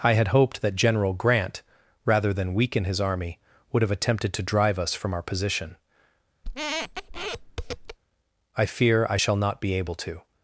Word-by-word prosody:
I 120 - +6
had 110 0 +3
hoped 135 -1 +4
that 105 -3 0
General 100 -1 +3
Grant 115 0 +1 0.4
rather 105 -2 +3
than 95 -1 -3
weaken 115 -2 +1
his 95 +1 -1
army 90 -3 -3 0.3
would 120 - +3
have 105 - +1
attempted 105 0 0
to 105 - -3
drive 105 0 +2
us 90 - -1
from 100 -3 -5
our 85 - -3
position. 100 +3 -3 2.8
I - - +2
fear 115 -2 +3
I 100 - 0
shall 100 +1 +3
not 100 0 -1
be 100 -3 -2
able 90 -2 -3
to - - -9
100 Hz, 160 wpm, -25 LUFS, 95-110 Hz, 2.8 s, I